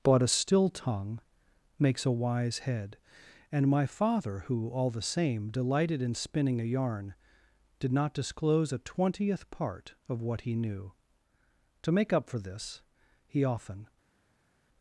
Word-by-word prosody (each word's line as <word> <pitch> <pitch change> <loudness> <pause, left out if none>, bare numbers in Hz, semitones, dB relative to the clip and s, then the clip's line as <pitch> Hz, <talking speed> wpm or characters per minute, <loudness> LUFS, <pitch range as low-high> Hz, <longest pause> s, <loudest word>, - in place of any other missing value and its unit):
But 130 -2 +8
a - - +4
still 190 - +6
tongue 115 - -5 0.6
makes 135 -3 +3
a 130 - +4
wise 120 -1 0
head, 110 -6 -5 0.5
and 140 -2 +3
my 140 +1 +5
father, 205 - 0
who, 115 -3 -1
all 130 +1 0
the 115 -2 -6
same, 115 - 0
delighted 140 +6 +1
in 120 -2 -1
spinning 135 -1 0
a 115 - -2
yarn, 115 -5 -2 0.7
did 135 - -1
not 145 +2 +2
disclose 155 +2 +1
a 130 - -2
twentieth 190 +1 -1
part 105 - -6 0.2
of 125 -3 -3
what 115 -1 -3
he 120 -2 -3
knew. 100 -4 -4 0.9
To 160 - +1
make 200 +2 +3
up 155 -7 +3
for 120 - -4
this 95 +1 -9 0.5
he 145 - +1
often 110 -5 -4
125 Hz, 150 wpm, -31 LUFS, 115-150 Hz, 0.9 s, But